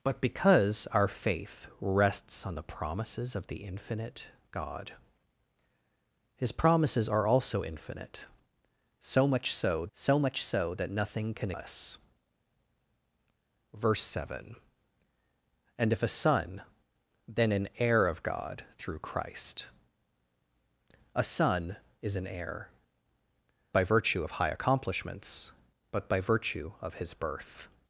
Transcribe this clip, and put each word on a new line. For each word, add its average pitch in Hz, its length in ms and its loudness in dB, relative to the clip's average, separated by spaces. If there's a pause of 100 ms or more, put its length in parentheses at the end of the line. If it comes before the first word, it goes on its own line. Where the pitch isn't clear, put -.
But - 180 0
because 117 680 4
our 101 160 6
faith - 600 -4 (120)
rests 98 680 2
on 87 100 -4
the 76 80 -6
promises 113 720 -6
of 95 120 -4
the 123 100 -8
infinite 104 720 -8 (220)
God, 73 420 -8 (1400)
His - 160 -2
promises 160 560 4
are 104 200 2
also 113 360 4
infinite, - 640 -10 (760)
so - 280 4
much 135 260 2
so 85 380 0
so 143 260 2
much 139 240 0
so 87 320 0
that 92 140 -4
nothing 107 460 -2
can 98 200 -4
us. - 420 -6 (1800)
VERSE 110 300 2
seven. 71 540 -4 (1200)
And 113 140 2
if 107 100 0
a 113 60 0
son, 101 520 2 (680)
then 113 240 2
an 98 180 2 (100)
heir 117 280 4
of 82 160 -2
God - 420 -6 (120)
through 80 220 -8
Christ. - 680 -6 (1500)
A 127 80 2
son 95 540 2 (260)
is 104 120 -2
an 92 120 -2
heir, 90 420 -8 (1040)
by 95 120 4
virtue 92 400 2
of 76 100 -6
high 82 180 0
accomplishments, - 1000 -2 (400)
but 104 160 -4
by 95 140 2
virtue 107 580 -2
of - 140 -8
his - 180 -6
birth. - 560 -8 (220)